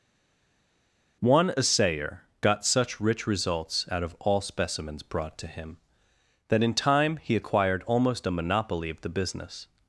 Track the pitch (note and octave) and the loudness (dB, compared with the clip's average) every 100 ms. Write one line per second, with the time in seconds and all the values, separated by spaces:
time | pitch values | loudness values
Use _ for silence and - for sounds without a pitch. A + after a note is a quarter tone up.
0 | _ _ _ _ _ _ _ _ _ _ | _ _ _ _ _ _ _ _ _ _
1 | _ _ A#2+ C#3+ F3+ - B2 - G2 D2+ | _ _ 6 6 6 0 0 2 2 0
2 | D2 F2+ _ _ A2 G#2 - C3 B2 - | -6 -10 _ _ 0 2 0 0 0 -2
3 | G#2+ A#2 - G2 F#2+ E2 D#2+ - - F2+ | -2 0 -2 -2 0 -4 -4 -6 -4 -4
4 | E2+ - G#2 G2+ - - F2 - D#2 D2+ | -4 -2 0 0 0 -4 -4 -4 -8 -12
5 | - F2 D#2 - E2 E2+ D#2+ E2 _ _ | -8 -6 -6 -10 -12 -12 -14 -16 _ _
6 | _ _ _ _ _ A2 A#2 A2 C#3+ C#3+ | _ _ _ _ _ 2 2 2 2 4
7 | D3+ D#3 - G#2+ - G#2+ F#2+ F#2 - A#2+ | 2 -2 0 0 2 2 2 0 0 2
8 | B2+ A#2+ - E2+ E2+ G2+ G#2+ F2 E2 D#2 | 2 0 -2 -2 0 0 0 -4 -4 -6
9 | - F2+ F#2 - F2 - - _ | -6 -4 -4 -6 -12 -14 -18 _